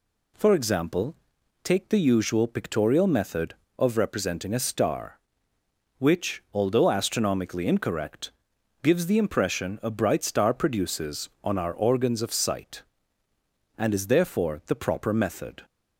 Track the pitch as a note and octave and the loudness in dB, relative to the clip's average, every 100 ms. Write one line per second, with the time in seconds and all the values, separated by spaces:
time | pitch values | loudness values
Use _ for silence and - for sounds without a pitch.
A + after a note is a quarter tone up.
0 | _ _ _ _ G#3+ F#3 A2 F#2 E2 F2+ | _ _ _ _ 4 4 2 -2 0 -2
1 | A#2+ - _ _ _ _ - F#3 _ G#3+ | -4 -8 _ _ _ _ -2 -2 _ 2
2 | C#3+ A#2 G#2 A2+ A#2+ - - A2+ G#2+ C#3+ | 4 4 4 0 0 -4 -4 0 2 4
3 | G3 C3 F#2 E2 E2 - _ - B2+ A2+ | 4 2 0 -4 -6 -8 _ -2 0 2
4 | G2 A2 F#2+ E2+ F#2+ A#2+ - - F#2+ C2 | 0 -2 -4 -4 -4 -4 -4 0 -2 -2
5 | A1 - _ _ _ _ _ _ _ _ | -10 -20 _ _ _ _ _ _ _ _
6 | C3+ F3 - - _ G2+ G2 A2+ E3+ G2+ | 2 2 -2 -10 _ -2 2 4 4 2
7 | - - G#2+ F#2+ F2+ F2+ F#2 G3 A#2+ E2 | -2 0 0 0 -2 -4 0 0 0 -4
8 | D2 - - _ _ _ _ _ C#3+ F3 | -6 -10 -16 _ _ _ _ _ 0 0
9 | E3+ G#3+ G#3 - F#2 - F#2 G#2 A2+ G#2+ | 2 0 0 0 0 -2 -6 -6 -8 0
10 | G#2 D#3 - - G#2+ B2 D#3+ A2 F2 - | 0 2 0 2 2 2 -2 0 -2 -4
11 | D2+ C#2+ - _ G2 G2 E2+ - A2 B2+ | -6 -8 -12 _ -4 -2 -2 0 2 2
12 | B2 A2+ A2+ - - B1+ - - _ _ | 0 -2 -4 -2 -2 -4 -8 -20 _ _
13 | _ _ _ _ _ _ _ - A2+ G2+ | _ _ _ _ _ _ _ -4 0 0
14 | G2 C#3 F3+ - E2+ D2+ - C3+ - E2 | 2 2 2 0 -2 -4 -6 -4 -2 -2
15 | G#2+ A2 G2+ - A#1 - - _ _ | 0 0 0 -4 -14 -14 -20 _ _